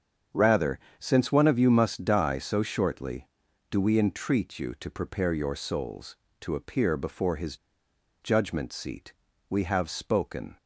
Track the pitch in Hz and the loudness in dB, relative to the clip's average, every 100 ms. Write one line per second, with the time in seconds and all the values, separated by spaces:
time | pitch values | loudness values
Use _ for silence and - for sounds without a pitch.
0 | _ _ _ 76 110 107 76 65 - _ | _ _ _ 4 6 6 2 -4 -12 _
1 | - 131 123 139 151 123 123 117 113 - | 2 2 4 4 4 4 6 6 4 0
2 | 95 104 76 67 - 104 110 - 92 - | 0 2 2 -2 -2 -2 -2 0 -2 -2
3 | 65 64 - _ _ _ _ 98 98 110 | -8 -8 -12 _ _ _ _ 0 2 2
4 | 104 - - 131 90 - 64 - 78 - | 2 -2 -2 -2 -2 -8 -8 -8 -12 -8
5 | 82 - 90 80 71 71 - 80 62 50 | -8 -2 -2 0 -4 -6 -6 -6 -6 -10
6 | - - _ _ - 73 - 139 101 76 | -18 -20 _ _ -6 -6 -4 -2 0 0
7 | 78 - 92 78 82 - _ _ _ _ | -4 -4 -4 -2 -6 -10 _ _ _ _
8 | _ _ - 110 104 82 65 - - 57 | _ _ 0 0 0 -6 -6 -8 -10 -10
9 | - _ _ _ _ 98 87 95 80 - | -14 _ _ _ _ -2 0 -2 -2 -8
10 | - 107 - 67 50 - | -2 0 0 -8 -12 -16